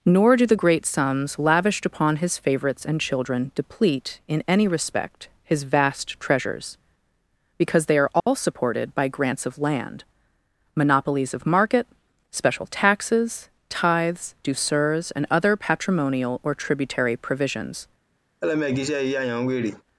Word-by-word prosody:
Nor 200 +8 +7
do 245 -1 +4
the 225 - +6
great 170 -6 +3
sums 135 0 -1
lavished 170 +7 +3
upon 155 -4 +1
his 175 +3 -1
favorites 135 -1 -2
and 155 +2 -2
children 130 -1 -2
deplete, 145 - -2
in 155 0 -2
any 200 +4 +4
respect, 165 -6 -3 0.2
his 150 -4 -1
vast 140 0 0
treasures, - - -2 0.8
because 170 -2 +2
they 155 -2 +4
are 140 - +3
all 240 +11 +2
supported 125 - -3
by 135 -1 +1
grants 135 -1 -2
of 125 +3 -7
land, 145 -4 -3 0.7
monopolies 140 -2 +2
of 125 - -10
market, 215 +9 +3 0.5
special - - -1
taxes, 230 +3 +1 0.2
tithes, 170 0 0
douceurs, 150 +4 0
and 145 +1 -4
other 205 +6 +3
patrimonial 140 -9 -1
or 145 -1 -1
tributary 125 -5 -1
provisions. 135 -5 -5
150 Hz, 120 wpm, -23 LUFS, 135-175 Hz, 0.8 s, Nor